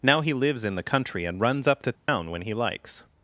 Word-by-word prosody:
Now 140 +4 +7
he 155 -1 +1
lives 135 -3 0
in 100 - -1
the 90 - -4
country 130 -10 -1
and 85 +2 -5
runs 130 +5 +2
up 140 - +4
to - - -1
town 80 -1 -2
when 85 0 -6
he 110 +3 -5
likes. 115 -2 -4
120 Hz, 260 wpm, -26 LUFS, 95-140 Hz, -, Now